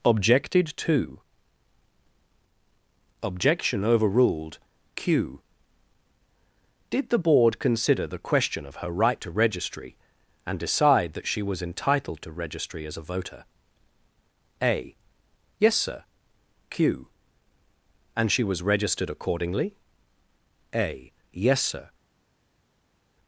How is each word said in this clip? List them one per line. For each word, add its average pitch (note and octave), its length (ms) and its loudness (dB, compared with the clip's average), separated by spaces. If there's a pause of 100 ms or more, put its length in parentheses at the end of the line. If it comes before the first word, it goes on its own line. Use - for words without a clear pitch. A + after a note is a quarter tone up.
Objected B2 720 4
to. E2 420 -2 (2000)
Objection G#2 640 -2
overruled. G#2 720 2 (380)
Q. F2+ 460 -2 (1500)
Did B3 220 -2
the A#3+ 80 2
Board C3 420 6
consider A#2 480 2
the F2 180 -10
question B2 400 -2
of C#2 120 -14
her F2 140 -6
right A2 300 0
to F#2 100 -10
registry, F#2 680 -2 (480)
and F#2 140 -4
decide F#2 540 2
that - 160 -8
she - 120 -4
was G2 220 -4
entitled F2+ 600 -2
to E2 100 -12
registry D#2+ 520 -8
as D#2 120 -8
a E2 40 -8
voter? D#2+ 440 -8 (1160)
A. E2+ 360 -2 (640)
Yes, A3 160 4
sir. - 260 -6 (680)
Q. G2 360 0 (1080)
And A2+ 160 0
she B2+ 100 0
was F#2 200 -2
registered G2 460 0
accordingly? F2 680 -4 (1000)
A. D#2 380 -2 (200)
Yes, A#2+ 300 2
sir. - 280 -8 (1400)